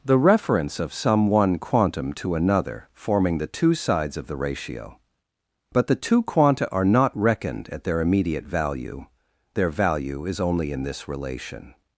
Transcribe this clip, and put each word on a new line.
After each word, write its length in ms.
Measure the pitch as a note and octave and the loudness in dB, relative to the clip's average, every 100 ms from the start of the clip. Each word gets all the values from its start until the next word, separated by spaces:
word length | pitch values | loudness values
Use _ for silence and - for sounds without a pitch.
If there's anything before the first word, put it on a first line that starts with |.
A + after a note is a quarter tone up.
the 140 | C3+ C3+ | 4 4
reference 600 | D#3 G#3+ - G#2 D2+ - | 6 4 2 0 0 -4
of 140 | E2 | -6
some 360 | - B2 G#2+ G#2 | -2 2 4 4
one 300 | G#2+ G2 F2 | 4 4 0
quantum 520 | - B2 F#2+ - C#2 | 0 2 2 0 -6
to 220 | C#2+ F#2 | -6 -4
another, 540 | E2 F2+ G2 - A1+ - | 0 2 2 0 -10 -16
forming 440 | _ - G2+ F2+ E2 | _ -2 0 2 0
the 100 | D2+ | -6
two 280 | - E3 | 0 0
sides 420 | E3 - F2 D2+ D#2 | 0 0 -2 -2 -8
of 100 | B1 | -8
the 80 | |
ratio. 640 | C#2+ C#2+ C#2 - A#1 G#1+ - _ _ _ _ _ _ _ | -6 -4 -6 -8 -12 -12 -18 _ _ _ _ _ _ _
But 140 | B2 A#2+ | -2 2
the 80 | |
two 280 | C3+ - A#3+ | -2 2 0
quanta 460 | A3+ E3+ C#3+ C3+ - | 2 2 4 2 -2
are 140 | F#2+ | 2
not 260 | F#2+ A#2 C3+ | 4 4 2
reckoned 540 | A2 A2 A2 E2+ A#1+ - | 2 0 0 -4 -8 -10
at 120 | D#2 | -8
their 180 | F#2 E2 | -2 0
immediate 460 | E2 G2 E2 D2+ - | 2 2 2 -4 -4
value: 600 | F2 D2+ C#2 A#1+ B1+ C2+ _ _ _ _ | -2 -2 -4 -8 -12 -16 _ _ _ _
their 140 | - F2 | -2 -2
value 560 | D#2 F#2+ D#2 C2+ C#2 | 0 0 0 -4 -6
is 140 | E2+ F#2+ | -6 -2
only 320 | F2+ F2 D2+ | 0 0 -2
in 120 | C#2+ | -4
this 260 | C2+ C2+ - | -6 -8 -10
relation. 640 | C#2 C2+ B1+ - A1 B1+ _ _ | -8 -6 -8 -10 -14 -16 _ _